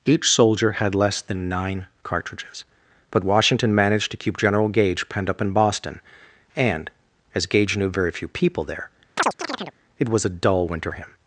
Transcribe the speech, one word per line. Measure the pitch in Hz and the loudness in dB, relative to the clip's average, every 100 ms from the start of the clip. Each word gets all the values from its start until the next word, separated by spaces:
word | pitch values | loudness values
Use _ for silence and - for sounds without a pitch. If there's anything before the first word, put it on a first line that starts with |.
Each | - 156 - | 2 2 4
soldier | - 113 104 110 | 6 6 6 0
had | 92 104 | 0 0
less | 98 101 - | 2 2 0
than | - 95 90 | -6 -6 -2
nine | 90 95 95 92 _ | -2 -4 -6 -10 _
cartridges, | - 87 - - - - - _ _ _ _ | -6 -6 -6 -12 -14 -18 -20 _ _ _ _
but | - | -2
Washington | 92 107 107 127 117 | 2 2 2 0 2
managed | 104 101 107 - | 2 4 2 -2
to | - | -6
keep | - | -6
General | 90 107 104 107 | 0 0 2 2
Gage | 107 101 90 - | 2 2 0 -6
penned | 104 95 | -4 -4
up | 92 | -2
in | 101 | 0
Boston, | 98 107 - 76 - - - - _ _ | 2 2 0 -8 -14 -18 -20 -20 _ _
and, | - 123 80 80 _ _ _ _ | -2 -2 -2 -8 _ _ _ _
as | - | -6
Gage | - 107 104 104 | 0 2 2 0
knew | 98 | -2
very | 95 87 | 0 -2
few | - 80 | -4 -10
people | - 175 123 | -2 -2 -2
there, | 76 73 - _ _ - - - 320 262 170 _ _ _ | -8 -10 -12 _ _ -2 -2 -2 -10 -8 -10 _ _ _
it | 120 | 0
was | 110 | 2
a | 98 | 0
dull | 90 110 92 87 | 0 2 2 0
winter | 82 82 | -4 -6
him. | - - - | -10 -14 -20